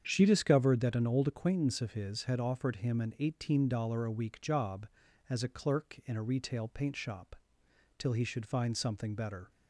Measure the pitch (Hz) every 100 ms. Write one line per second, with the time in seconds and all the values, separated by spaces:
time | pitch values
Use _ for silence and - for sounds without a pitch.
0 | - - 196 208 - 139 131 123 120 120
1 | 117 127 139 - 175 185 139 - 117 110
2 | 98 104 - 123 120 127 131 101 120 117
3 | 113 - 147 - - 147 135 120 113 117
4 | 113 110 113 - - 151 104 95 107 _
5 | _ _ _ 123 120 - 151 143 - -
6 | - 110 110 131 - 120 113 - 143 135
7 | - 95 87 - _ _ _ _ _ _
8 | 135 117 120 127 113 127 120 113 120 104
9 | 110 104 110 95 95 _